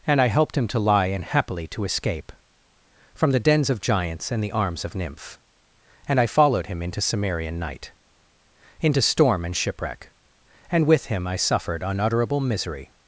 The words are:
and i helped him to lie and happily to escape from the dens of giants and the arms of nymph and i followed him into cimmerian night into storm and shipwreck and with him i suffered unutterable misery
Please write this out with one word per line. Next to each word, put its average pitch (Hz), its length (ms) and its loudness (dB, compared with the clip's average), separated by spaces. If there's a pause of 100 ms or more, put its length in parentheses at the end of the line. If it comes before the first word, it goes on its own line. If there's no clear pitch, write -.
and 143 140 4
i 127 80 4
helped 139 300 2
him 123 120 0
to 120 100 0
lie 104 280 4
and 95 160 -4
happily 87 440 -4
to - 160 -6
escape 90 480 -4 (800)
from 147 180 0
the 131 80 2
dens 151 300 2
of 117 120 -2
giants 87 500 -2
and 110 120 -2
the 104 80 -4
arms 92 320 -2
of 92 120 -8
nymph 85 440 -8 (680)
and 139 120 2
i 120 80 4
followed 127 400 4
him 85 160 -6
into 90 200 -4
cimmerian 85 580 -2
night 76 320 -8 (920)
into 147 200 2
storm 113 420 2
and 85 120 -4
shipwreck - 560 -6 (600)
and 165 140 4
with 151 220 4
him 90 200 -2
i 90 80 -2
suffered 87 480 -2
unutterable 110 560 0
misery 92 540 -4 (140)